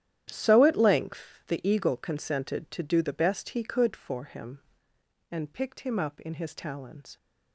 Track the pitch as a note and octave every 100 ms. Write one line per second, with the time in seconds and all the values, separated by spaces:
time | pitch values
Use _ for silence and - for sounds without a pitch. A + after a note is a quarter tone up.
0 | _ _ - - - A3 D4 E4 A3 D3
1 | - - - - - E3+ G3 G#3+ E3+ B2+
2 | - D3 - C#3+ C3+ - - - D3+ E3
3 | D#3+ - E3+ G3 - A#3+ A3 B3 A#3+ -
4 | - B2 C#3+ - A#2+ C3+ _ _ _ _
5 | _ _ _ E3+ D3+ - C4 - C4 A3
6 | D3+ - D#3+ C#3 E3 - E3 C#3+ B2+ C#3
7 | - - _ _ _